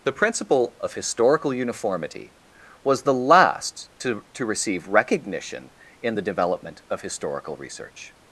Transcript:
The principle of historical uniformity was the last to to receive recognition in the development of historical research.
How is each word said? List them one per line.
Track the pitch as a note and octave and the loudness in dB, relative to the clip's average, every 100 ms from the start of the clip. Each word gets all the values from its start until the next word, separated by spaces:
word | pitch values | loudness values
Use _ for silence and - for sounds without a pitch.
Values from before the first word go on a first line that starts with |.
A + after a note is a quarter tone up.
The | - | -4
principle | C3+ G#3+ - - C#3 A#2 - | 0 0 0 2 2 2 -4
of | F#2 | -8
historical | - - - A#2 D#3 D3 | -6 -6 2 4 4 0
uniformity | B2+ B2 A2 G#2+ F2+ D2+ - - _ _ - - - | -2 -4 -4 -4 -4 -6 -10 -16 _ _ -20 -20 -6
was | C3+ C3+ | 0 0
the | C#3+ | 2
last | C3 B2+ F3 B2 - - - - _ | 0 6 8 6 2 -10 -12 -20 _
to | C3 G#2+ - | -4 -4 -8
to | - | -6
receive | A2+ G#2 - F2+ F2+ | -4 -2 -2 -4 4
recognition | G#2 - G3 G#2 E2 - B1 B1+ _ - - | 4 4 -2 -2 -8 -8 -12 -14 _ -20 -6
in | A#2 | -2
the | G#2+ | -2
development | F#2+ F#2 F2+ F2+ E2 D#2 - | -2 0 2 0 -6 -16 -8
of | F#2+ | -6
historical | G2 - D#2+ C#2+ D2+ C2+ | -6 -6 -6 -6 -8 -12
research. | C2 - - - - _ _ | -12 -14 -16 -16 -20 _ _